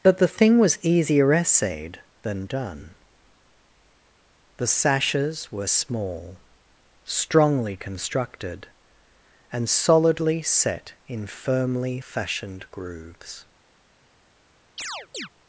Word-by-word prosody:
But 190 -1 +6
the 185 -1 +4
thing 220 +5 +5
was 195 -10 +3
easier 155 -5 +3
essayed 95 - +2 0.2
than 100 -3 -7
done. 105 - -9 1.6
The 120 - -4
sashes 145 +4 +1
were 100 -1 -8
small, 95 - -2 0.7
strongly 140 -10 +1
constructed, 95 0 -7 0.8
and 120 -2 -5
solidly 160 0 +3
set - - +1 0.2
in 110 -5 -9
firmly 125 +2 -3
fashioned 95 -6 -7
grooves. 85 -3 -14
125 Hz, 80 wpm, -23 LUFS, 95-155 Hz, 1.6 s, But